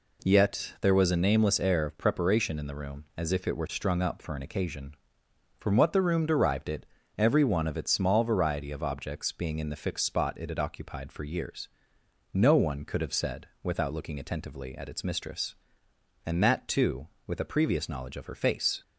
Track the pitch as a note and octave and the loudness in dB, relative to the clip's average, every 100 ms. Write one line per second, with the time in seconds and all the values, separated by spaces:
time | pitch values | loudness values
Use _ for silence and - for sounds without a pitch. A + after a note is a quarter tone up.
0 | _ _ F#2+ G2 G2 - - - G2 F#2+ | _ _ 4 6 6 0 -12 0 4 6
1 | F2+ F2 F#2+ A2 G#2+ - F#2+ E2+ D2+ - | 4 4 4 4 4 2 2 2 0 0
2 | - - F2 A2+ - D2+ D2 C#2+ C#2+ C#2+ | -2 2 2 2 0 -4 -6 -6 -6 -8
3 | D2 - D#2+ F#2 - C#2 D#2+ - F#2+ F2 | -10 -6 -2 0 -2 -4 -4 -2 0 0
4 | F2+ - - C#2 C#2 G#2 F2+ D2 C#2 C#2+ | 0 -4 -8 -8 -4 -4 -4 -4 -10 -14
5 | _ _ _ _ _ _ G#2+ G#2 D#3+ F#3+ | _ _ _ _ _ _ 2 4 6 4
6 | F3+ E3 D#3+ D3+ F2 C#2 - D2+ - _ | 2 2 2 2 2 0 -4 -6 -8 _
7 | _ - A2+ D3 C#3 F2 D#2 D2+ - - | _ 0 4 4 4 4 2 -2 -2 0
8 | F#2 G#2+ A#2 G2+ D#2 D2 C#2+ C#2+ D2 C#2 | 4 2 2 2 2 0 -4 -4 -4 -4
9 | - D2 - - E2 D#2 D#2 D2 F#2+ - | -6 -6 -8 -4 -4 -2 -4 -4 -6 -4
10 | - F2 D2 - D#2 D#2+ D2+ - - C#2 | -2 0 -2 -4 -6 -4 -4 -6 -10 -8
11 | C#2 - D2 E2+ C2 - - _ _ _ | -10 -8 -6 -4 -6 -10 -16 _ _ _
12 | _ _ _ F#2+ A#2+ D#3 E2 C#2+ D2 E2+ | _ _ _ 2 4 4 2 -2 -4 -4
13 | D#2+ - C#2+ C2 - _ F2+ F2 D2 D#2 | -4 -4 -4 -6 -14 _ -4 -2 -2 -2
14 | - C#2+ - E2 D2+ C#2 C2 C#2+ C#2 - | -6 -8 -6 -6 -6 -10 -10 -10 -10 -6
15 | F2+ E2+ - - - - _ _ _ _ | -4 -4 -6 -8 -10 -10 _ _ _ _
16 | _ _ - E2+ G#2+ B2+ - - G#2+ B1+ | _ _ -4 2 2 2 -2 0 2 0
17 | D2 _ - F2 - D3+ D3+ D#2+ - C#2 | -10 _ -8 -6 -2 0 2 0 -2 -8
18 | B1+ - - C#2 C3+ - - - _ | -8 -10 -12 -2 -2 0 -4 -4 _